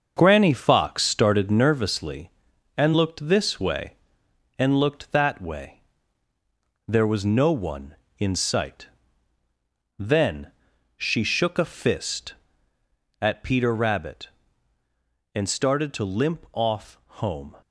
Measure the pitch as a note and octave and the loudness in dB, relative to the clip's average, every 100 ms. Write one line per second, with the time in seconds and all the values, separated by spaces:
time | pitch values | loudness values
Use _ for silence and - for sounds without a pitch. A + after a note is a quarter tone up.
0 | _ - F3 G#3 G3 B2+ - A#2+ D2+ - | _ 4 6 6 4 2 4 4 2 -4
1 | - - A2 G#2 G2 G#2+ C#3 C#3+ G2+ - | -4 2 2 2 2 2 2 2 -4 -6
2 | D#2+ C2+ - _ _ _ _ - D3+ D#3+ | -8 -10 -14 _ _ _ _ -2 2 2
3 | D#3+ - D3 G3+ - - F#2 C#2+ - _ | 0 -4 0 0 0 -4 -2 -2 -8 _
4 | _ _ _ _ _ - C3+ C#3 C#3+ C#3 | _ _ _ _ _ -2 2 2 0 -2
5 | - D3 C#3+ - F2 D2+ C2+ _ _ _ | -4 0 0 -2 -10 -10 -12 _ _ _
6 | _ _ _ _ _ _ _ _ - A2+ | _ _ _ _ _ _ _ _ 0 2
7 | G#2+ G#2+ G#2 A2 D3+ D3 F2+ C#2 C#2 - | 2 2 2 2 2 0 -4 -8 -14 -20
8 | _ _ G2+ F#2 - A2+ C#2+ - - _ | _ _ -4 -2 -2 -2 -4 -12 -20 _
9 | _ _ _ _ _ _ _ _ _ - | _ _ _ _ _ _ _ _ _ -12
10 | G2+ D#3 C3 D2 C#2+ _ _ _ _ _ | 0 2 2 -2 -14 _ _ _ _ _
11 | - A#2 G#2 - F3 F3+ E3 - B2+ E2+ | -4 -2 -2 -2 -2 -2 -4 -2 -2 -2
12 | - - - - _ _ _ _ _ _ | -6 -10 -12 -20 _ _ _ _ _ _
13 | _ _ G#2+ - - B2+ A#2+ A2 A2+ G2 | _ _ -4 -4 -2 0 0 0 0 -2
14 | D#2 - - _ _ _ _ _ _ _ | -6 -14 -20 _ _ _ _ _ _ _
15 | _ _ _ G#2+ G2+ - C3+ C#3+ D3+ - | _ _ _ -6 -4 -2 0 0 -4 -4
16 | G2+ G2 D3 E3 - - A2+ G#2+ - - | -4 -2 -2 -2 -10 -4 -2 -2 -10 -20
17 | _ - G#2+ D2+ C#2+ - _ | _ -6 -6 -6 -12 -20 _